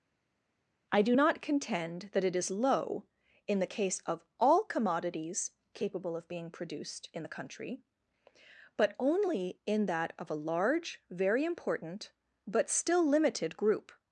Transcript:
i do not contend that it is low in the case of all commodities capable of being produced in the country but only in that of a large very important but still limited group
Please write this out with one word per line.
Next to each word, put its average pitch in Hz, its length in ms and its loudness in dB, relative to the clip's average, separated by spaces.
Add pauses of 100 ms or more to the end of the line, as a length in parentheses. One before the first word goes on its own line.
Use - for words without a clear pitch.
(920)
i 208 120 6
do 240 120 4
not 294 280 4
contend 190 720 -4
that 190 100 2
it 185 120 0
is 180 140 -2
low 214 560 0 (400)
in 202 140 0
the 180 80 0
case 190 380 -4
of 165 180 -4 (160)
all 311 240 6
commodities 170 880 -2 (220)
capable 185 420 -6
of 170 140 -10
being 170 200 -8
produced 160 640 -10
in 165 100 -8
the 151 80 -10
country 180 520 -10 (960)
but 214 220 4
only 285 680 0
in 214 220 2
that 165 320 0
of 170 100 -10
a 160 60 -2
large 175 760 0
very 190 360 2
important 196 680 -6 (360)
but 220 220 0
still 349 360 2
limited 277 500 2
group - 380 0 (180)